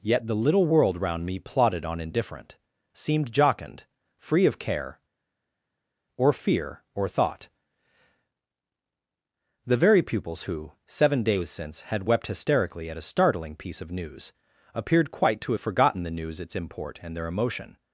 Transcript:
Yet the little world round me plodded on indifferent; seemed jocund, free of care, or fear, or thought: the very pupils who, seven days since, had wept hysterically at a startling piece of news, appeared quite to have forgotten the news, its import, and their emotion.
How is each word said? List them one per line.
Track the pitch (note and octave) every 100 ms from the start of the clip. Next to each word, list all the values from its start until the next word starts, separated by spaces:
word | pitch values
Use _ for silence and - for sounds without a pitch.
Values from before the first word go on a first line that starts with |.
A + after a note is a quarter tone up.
Yet | G#2 B2
the | A2+
little | G#2+ A#2+ F#3+
world | E3 D#3 A2 F2
round | F2+ E2+ E2+
me | F#2
plodded | - - A#2+ F2+
on | D#2+ E2
indifferent; | D#2+ A#2 - C#2+ - - _ _ _
seemed | - - D3+ C3
jocund, | B2 C#3+ - - - - _ _ _
free | - F3 F3
of | -
care, | - D#2+ C2+ - _ _ _ _ _ _ _ _ _ _ _ -
or | C3+
fear, | C#3 - G#2+ C#2+ - _
or | - G2
thought: | - F#2 - - _ _ _ _ _ _ _ _ _ _ _ _ _ _ _ _ _ _ _ _ _ -
the | A#2+
very | F3 G#3
pupils | - G#2+ E2 E2
who, | - E2 D#2 _ _
seven | - D3 C#3
days | A2 G2 E2+
since, | - D#2 - -
had | G#2+ F#2+
wept | A#2 -
hysterically | G2+ - C#3+ F2+ E2+ E2
at | D#2+
a | -
startling | - F#3 F#2+ D#2+ D#2
piece | F#2+ -
of | E2
news, | F2+ D#2+ C#2 - _ _ _ _ A#2
appeared | - E3 D3+
quite | - - A2
to | -
have | A2
forgotten | - F#2 C3+ F#2
the | E2+
news, | E2 D#2+ E2
its | E2+
import, | G2 D#2+ - D2+ -
and | E2+ E2
their | E2
emotion. | F#2 A#2+ - - - _